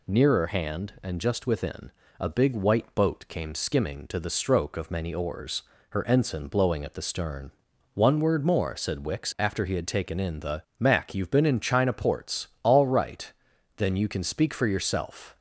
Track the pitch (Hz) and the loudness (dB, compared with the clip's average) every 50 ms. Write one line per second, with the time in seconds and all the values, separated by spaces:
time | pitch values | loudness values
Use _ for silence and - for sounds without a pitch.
0 | _ - 95 113 135 147 127 92 82 82 - 95 82 76 76 82 101 101 - - | _ 2 4 4 6 6 6 4 2 0 -2 -2 -2 -2 -4 -6 -6 -8 -10 -10
1 | - 95 90 85 85 117 120 - - 120 113 - - 80 - - - - _ _ | -8 -6 -6 -2 -2 -2 -2 -2 -2 -2 -2 0 -2 -6 -6 -10 -14 -18 _ _
2 | _ _ _ _ - 85 - - 131 139 123 107 95 101 110 120 - - _ - | _ _ _ _ -6 -2 2 2 2 2 2 2 2 4 4 2 0 -2 _ 2
3 | 101 90 78 _ - _ - 87 80 78 78 - - - - 135 104 76 71 71 | 2 2 2 _ -16 _ -10 -8 -8 -8 -6 -8 -4 0 0 0 0 0 -4 -10
4 | 71 - - 90 80 85 - - - - 131 104 76 73 - 82 87 - 87 82 | -10 -6 -6 -4 -4 -4 -4 -4 0 2 2 2 2 -2 -6 -8 -6 -4 -4 -4
5 | 80 85 80 85 87 87 - 67 65 - - - _ _ _ _ _ _ - 104 | -4 -4 -4 -4 -4 -4 -6 -8 -10 -8 -10 -10 _ _ _ _ _ _ -4 -4
6 | - - 127 127 113 - - 78 71 71 - 101 95 90 82 73 73 - _ 95 | 0 2 2 2 2 0 -4 -6 -6 -2 2 2 4 4 2 -2 -4 -8 _ -8
7 | - - - - 85 78 73 69 69 - _ _ _ _ _ _ _ _ _ - | -8 -6 -6 -4 -6 -4 -6 -8 -10 -14 _ _ _ _ _ _ _ _ _ 4
8 | 107 123 151 151 151 160 165 151 139 165 180 135 87 65 - - - - 80 71 | 4 4 4 4 2 2 0 2 2 2 2 2 0 -2 -4 -6 -4 -4 -4 -4
9 | 69 76 90 - - - - - 104 101 - - 101 87 95 87 82 - - 104 | -4 -6 -6 -4 -6 -10 -4 -2 -2 -2 0 -2 -2 -2 -2 -4 -4 -2 -4 -4
10 | 92 - - 90 98 90 80 76 - 76 76 78 - _ _ _ 113 135 123 76 | -2 -2 -4 -4 -4 -4 -6 -6 -6 -6 -6 -6 -8 _ _ _ 2 4 4 2
11 | - - - 95 92 - - 139 156 156 131 107 - - 123 127 131 127 120 - | 0 -4 -4 -4 -2 2 2 4 4 4 2 0 0 0 2 2 2 2 -2 0
12 | - 123 80 - - - - - - _ _ _ - 117 127 143 139 127 131 117 | 0 0 0 0 -4 -10 -10 -10 -10 _ _ _ 2 6 6 6 6 6 2 2
13 | 73 - - - - - _ _ _ _ _ _ _ _ _ - 107 95 92 95 | 2 0 -8 -14 -16 -16 _ _ _ _ _ _ _ _ _ 0 0 2 2 2
14 | 107 101 - 101 87 - - - 156 151 - - 135 110 98 95 - - - 82 | 0 0 0 -2 -4 -4 0 0 0 0 0 0 0 2 2 0 0 -2 -2 -2
15 | - - - - - - - _ | -4 -6 -12 -18 -20 -20 -20 _